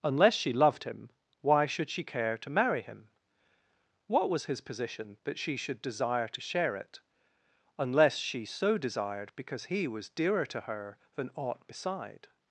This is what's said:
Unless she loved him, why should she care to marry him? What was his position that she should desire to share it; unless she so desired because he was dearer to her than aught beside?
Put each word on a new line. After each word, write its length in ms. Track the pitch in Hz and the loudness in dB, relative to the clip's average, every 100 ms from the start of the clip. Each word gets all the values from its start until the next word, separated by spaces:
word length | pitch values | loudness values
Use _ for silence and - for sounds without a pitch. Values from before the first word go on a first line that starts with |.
Unless 300 | 151 139 202 | 2 8 8
she 180 | - 147 | 6 -2
loved 300 | 120 151 - | 6 6 6
him, 260 | 120 110 110 _ _ _ | -10 -10 -14 _ _ _
why 240 | 139 147 | 4 4
should 240 | 147 - 160 | 4 0 -4
she 140 | - | -4
care 340 | - 131 113 113 | -6 -2 -2 -4
to 120 | - | -2
marry 320 | 151 247 147 | 0 0 0
him? 280 | 110 107 107 _ _ _ _ _ _ _ _ _ - | -6 -16 -20 _ _ _ _ _ _ _ _ _ 0
What 220 | 247 - | 2 4
was 160 | 165 | 0
his 160 | - 135 | -2 -6
position 560 | - 117 117 - 107 101 | -6 -6 -6 -6 -12 -8
that 140 | - 147 | -8 -6
she 180 | - | -4
should 260 | 135 - 131 | -4 -4 -6
desire 460 | 135 107 120 123 113 | -6 -2 0 0 -2
to 140 | - | -6
share 340 | - 175 156 | -4 0 0
it; 240 | 98 - - _ _ _ _ _ _ _ - | -2 -10 -18 _ _ _ _ _ _ _ -4
unless 400 | 131 139 151 - | 2 8 8 6
she 280 | - 131 | -6 -6
so 320 | 107 - 202 214 | -6 -2 0 0
desired 540 | 131 110 101 101 101 | -2 -2 -4 -6 -8
because 300 | - 131 127 | -12 -8 -8
he 220 | - 196 156 | -4 -4 -2
was 220 | 110 98 | -6 -8
dearer 360 | - 165 202 139 | -2 0 0 -2
to 140 | 120 | -6
her 360 | - 107 101 101 _ | -6 -8 -8 -14 _
than 140 | - 131 | -8 -8
aught 300 | - 131 - - | -4 -6 -6 -10
beside? 600 | - 185 190 104 98 - _ _ | -8 -6 -6 -10 -14 -20 _ _